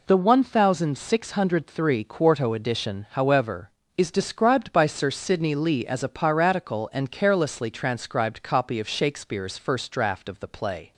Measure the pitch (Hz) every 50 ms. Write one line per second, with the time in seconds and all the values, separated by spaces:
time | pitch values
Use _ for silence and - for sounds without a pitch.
0 | _ - 190 190 180 214 240 269 254 - - 233 202 196 185 139 170 151 139 -
1 | - - - 220 - - - 202 196 185 175 170 143 - - - 160 156 131 110
2 | 104 _ - - 160 160 160 147 139 113 113 110 107 120 117 - - 110 98 98
3 | 107 - - 135 135 139 139 139 120 110 95 87 101 _ _ _ _ _ _ -
4 | 180 - - 196 - - - - 220 233 262 269 - - - 175 156 156 - -
5 | 151 139 - - - - 185 165 165 156 147 143 156 170 156 123 110 - 127 117
6 | - - _ - 170 156 156 160 165 180 185 180 _ - 117 107 110 - - 131
7 | 135 131 - - 202 202 202 185 156 139 - - 123 113 - - - 131 123 113
8 | - - - 131 113 110 110 - - - 151 131 - - 127 110 107 - - -
9 | 156 147 143 - - _ 113 101 95 95 - - - - 135 120 - - - -
10 | 113 104 95 - _ - 90 _ - - - - 117 101 92 82 80 _ _